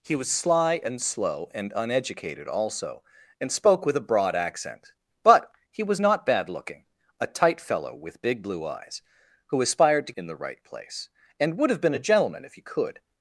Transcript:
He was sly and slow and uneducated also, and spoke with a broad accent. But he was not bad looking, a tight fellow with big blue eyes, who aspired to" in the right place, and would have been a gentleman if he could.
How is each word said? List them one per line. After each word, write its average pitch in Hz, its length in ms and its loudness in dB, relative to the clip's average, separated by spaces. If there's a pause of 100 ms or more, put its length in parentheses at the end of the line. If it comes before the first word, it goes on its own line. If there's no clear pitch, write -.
He 160 120 -2
was 131 160 -4
sly 165 520 2
and 123 180 -4
slow 82 520 -2
and 101 220 -6
uneducated 104 720 -4
also, 87 560 -4 (360)
and 135 120 -4
spoke 185 340 4
with 139 100 2
a 139 60 0
broad 98 340 2
accent. - 580 -6 (300)
But - 280 6 (180)
he - 140 -6
was 196 180 0
not 202 260 2
bad 98 220 2
looking, 76 380 -12 (340)
a 117 80 -2
tight - 320 2
fellow 76 340 -4
with 82 280 -14
big 120 200 -2
blue 87 240 -6
eyes, - 360 -10 (460)
who 131 140 0
aspired 151 460 2
to" - 80 -14
in 90 100 -10
the 82 100 -10
right 67 280 -12
place, - 460 -16 (300)
and 160 180 0
would 285 120 2
have 185 100 -2
been 156 140 2
a 123 60 -4
gentleman 165 440 0
if - 100 -20
he - 80 -20
could. - 400 -6 (180)